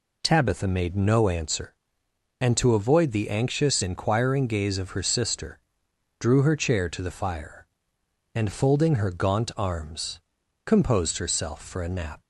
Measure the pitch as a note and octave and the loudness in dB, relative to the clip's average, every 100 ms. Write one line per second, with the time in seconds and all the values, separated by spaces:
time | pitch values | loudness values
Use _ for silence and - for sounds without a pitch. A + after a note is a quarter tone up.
0 | _ _ - E3 A2 F#2 G2 F#2 F2 G2 | _ _ 2 2 2 0 -2 0 0 0
1 | G2 A2+ G#2 E2+ D#2+ - F2+ _ _ _ | 2 4 2 0 -4 -6 -8 _ _ _
2 | _ _ _ _ B2 A2+ B2+ A2 G#2 D#3+ | _ _ _ _ 0 4 4 2 4 2
3 | D#3 G#2+ G#2 G#2 - - C#3+ - F#2 F2+ | 4 0 -2 -2 -2 0 0 0 -2 -4
4 | - A2 B2+ C#3 B2+ G#2+ G2+ F#2+ F#2 G2 | -2 0 0 0 0 0 0 -2 -4 -4
5 | - B2 A#2 - - - _ _ _ _ | -2 -2 -2 -4 -8 -14 _ _ _ _
6 | _ _ A2+ C3+ C#3 D3+ - A2 F2 - | _ _ 4 4 4 2 0 0 0 -4
7 | F2+ - G2 E2 D#2 - - _ _ _ | -8 -4 -6 -6 -10 -18 -20 _ _ _
8 | _ _ _ A#2 G#2 - C3+ C#3+ E3 B2+ | _ _ _ -4 -2 0 2 4 2 2
9 | G2 F2 F#2+ G2+ A#2 - G2 E2+ D#2 D#2+ | 0 0 0 0 -2 -4 -4 -4 -8 -10
10 | - - _ _ _ _ - A3 C#3+ G#2+ | -10 -12 _ _ _ _ 2 2 4 2
11 | D#2+ - E2 - E2 D2+ - F#2+ F2 F2+ | 0 -4 -4 -4 -6 -10 -10 -8 -6 -6
12 | D#2+ D2 | -8 -12